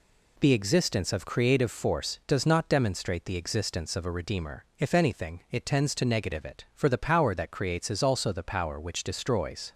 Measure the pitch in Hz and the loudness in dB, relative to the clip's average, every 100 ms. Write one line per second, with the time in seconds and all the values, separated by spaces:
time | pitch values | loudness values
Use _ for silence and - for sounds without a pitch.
0 | _ _ _ - 143 120 98 170 - 107 | _ _ _ 2 4 4 4 2 2 -2
1 | 90 101 - - 120 131 120 - 113 78 | 0 -4 -2 2 4 4 2 0 0 0
2 | - - - 139 156 160 - 143 113 87 | -4 -10 0 2 4 2 4 2 4 0
3 | - 87 - 90 85 110 - 90 78 - | -4 -4 -2 -6 -2 -2 -2 -4 -4 -4
4 | 87 87 82 98 78 65 _ _ 143 175 | -4 -6 -2 -2 -4 -10 _ _ 0 2
5 | 160 - 80 87 _ 120 - 139 143 - | 2 0 -8 -10 _ -6 -2 0 0 0
6 | 123 113 - - 69 - - - 147 120 | 0 0 -2 -6 -8 -16 -20 -2 0 2
7 | - 170 131 90 82 - 95 87 - 101 | 2 4 4 0 -6 -4 -2 -2 -4 0
8 | 135 131 117 87 - 98 82 73 85 - | 0 2 -2 -4 -4 -4 -4 -6 -8 -6
9 | - 92 - 113 69 65 - | -6 -6 -2 0 -2 -8 -14